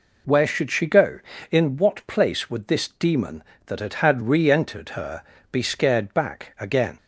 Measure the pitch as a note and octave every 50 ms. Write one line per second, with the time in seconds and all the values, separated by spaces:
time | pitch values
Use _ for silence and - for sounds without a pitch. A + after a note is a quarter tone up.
0 | _ _ _ _ _ C#3+ C#3+ D3 D3+ - - - D#3 B2+ - - E3+ D3+ - G3+
1 | E3+ - - - _ - - - - _ - D#3+ E3 C#3+ C3 C#3 F#3+ G#3 - -
2 | _ - - G#3+ F#3+ G#2 D#2 - - - A#2+ A2 G2+ - E3 - - - _ _
3 | - E3+ E3 C3+ F#2+ C#2+ D#2 D#2 _ - - _ _ - G2+ - G#2 G2+ - -
4 | - D#3 C#3 B2 A2 A2+ C#3+ E3 E3 D3 C#3 D#3+ C#3+ - - E2 D2+ - - -
5 | D#2+ D2 D2+ D2+ _ _ - - _ _ - B2+ A#2 - - - - C3+ B2 A2+
6 | G#2 G2 _ E3 D3 F#2 C#2 - - - _ - A2 G2 B2+ C3 A#2+ F2+ - -
7 | _